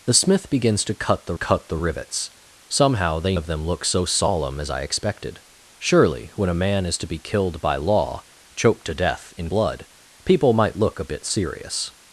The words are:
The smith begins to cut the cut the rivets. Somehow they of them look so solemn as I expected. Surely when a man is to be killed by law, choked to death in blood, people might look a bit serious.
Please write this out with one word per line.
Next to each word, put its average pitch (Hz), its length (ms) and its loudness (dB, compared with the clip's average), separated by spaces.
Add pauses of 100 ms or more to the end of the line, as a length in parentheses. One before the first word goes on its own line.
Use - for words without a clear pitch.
The 127 80 2
smith - 360 2
begins 113 360 2
to 107 80 -4
cut - 320 0
the 87 100 -4
cut - 340 -2
the 85 100 -4
rivets. - 520 -4 (400)
Somehow 95 500 2
they 92 180 0
of 82 120 -2
them 78 200 -4
look 85 180 -2
so 90 220 0
solemn 76 540 -2
as 71 100 -6
I 67 120 -4
expected. - 580 -6 (380)
Surely 80 580 2
when 98 120 2
a 87 60 0
man 95 320 0
is 85 120 -4
to - 80 -6
be 82 120 -6
killed 90 420 -2
by 76 160 0
law, 76 480 0 (320)
choked - 300 2
to 101 80 -4
death 78 420 -2
in 82 140 -6
blood, 85 400 -2 (380)
people 143 280 6
might 110 220 2
look 101 240 0
a 76 60 -4
bit - 200 -8
serious. - 680 -4 (180)